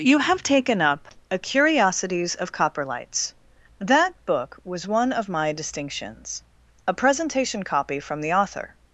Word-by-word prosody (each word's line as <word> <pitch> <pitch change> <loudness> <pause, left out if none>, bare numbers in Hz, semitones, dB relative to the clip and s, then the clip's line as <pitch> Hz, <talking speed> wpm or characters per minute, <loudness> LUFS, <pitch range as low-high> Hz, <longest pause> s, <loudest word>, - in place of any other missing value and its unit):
You 275 +2 +7
have 365 +5 +2
taken 255 - +3
up 145 0 +2 0.2
a 185 - -1
'Curiosities 190 - +2
of 180 0 -6
Coprolites.' 150 -4 -2 0.4
That 300 - +4
book - - -2
was 180 -1 -8
one 230 +5 +2
of 225 -3 -3
my 155 -3 -1
distinctions 145 - -8 0.5
a 185 - +2
presentation 265 - +1
copy 140 -4 -2
from 150 +1 -7
the 155 +2 -2
author." 195 +1 -1
190 Hz, 140 wpm, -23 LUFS, -, 0.5 s, You